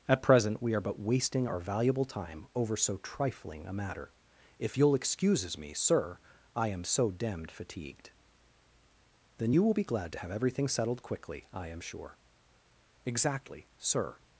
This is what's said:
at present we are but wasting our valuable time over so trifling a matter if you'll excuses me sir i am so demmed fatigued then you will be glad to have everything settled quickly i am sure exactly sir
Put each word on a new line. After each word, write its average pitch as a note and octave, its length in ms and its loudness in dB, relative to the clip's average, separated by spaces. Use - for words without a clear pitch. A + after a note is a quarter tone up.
at C3 140 4
present A2 400 6
we A#2 120 0
are G#2+ 80 2
but G2 180 -4
wasting B2 480 2
our F2+ 140 -2
valuable A#2+ 460 2
time D#2+ 500 -8
over A2+ 200 0
so G2 220 0
trifling F2 680 -6
a F#2+ 80 -8
matter F2+ 380 -6
if A2+ 200 -4
you'll C#3+ 160 6
excuses C3 640 0
me D2+ 160 -10
sir G#2+ 440 0
i A2+ 120 2
am F#2 160 -4
so A2+ 280 2
demmed F2+ 400 -6
fatigued - 600 -12
then A#2 140 2
you D#3 140 6
will A3 100 4
be G#3 120 2
glad F2+ 300 -2
to - 60 -8
have F2+ 120 -6
everything B2 360 0
settled A#2+ 340 -2
quickly - 500 -8
i F#2 160 -8
am E2 120 -10
sure - 380 -12
exactly B2+ 640 -2
sir E2 400 -2